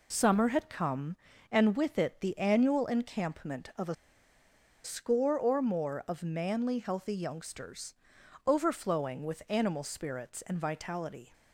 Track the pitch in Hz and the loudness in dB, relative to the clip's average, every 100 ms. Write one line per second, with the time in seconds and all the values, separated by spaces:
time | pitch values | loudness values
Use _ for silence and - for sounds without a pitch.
0 | _ - 226 196 233 285 - - 160 131 | _ 4 6 6 4 2 -2 -4 -2 -2
1 | 147 180 - - - 220 220 208 302 - | -6 -8 -16 -20 0 4 6 4 0 2
2 | 156 - 190 - 196 214 262 285 - 240 | 0 0 -4 0 2 4 4 2 2 -2
3 | 240 - 170 - 160 135 - - 165 165 | -2 -4 -4 -4 -8 -8 -8 -8 -6 -6
4 | _ _ _ _ _ _ _ _ - - | _ _ _ _ _ _ _ _ -14 -10
5 | - 240 277 302 233 277 254 175 147 139 | 0 2 2 2 2 2 2 0 -2 -4
6 | - 175 170 160 175 226 240 247 208 185 | -6 -6 -4 -2 -2 0 0 -2 -2 -4
7 | - 202 165 156 - - 87 - - _ | -4 -6 -6 -8 -12 -12 -14 -12 -14 _
8 | _ - - - - 294 320 - 202 165 | _ -20 -20 -4 2 4 2 0 0 0
9 | 139 131 151 160 - 214 220 151 143 - | 0 -4 -6 -8 -2 0 0 -2 -8 -8
10 | 156 127 120 - - 180 156 156 - 175 | -6 -6 -8 -12 -6 -4 -2 -4 -6 -6
11 | 160 139 120 _ _ | -6 -10 -18 _ _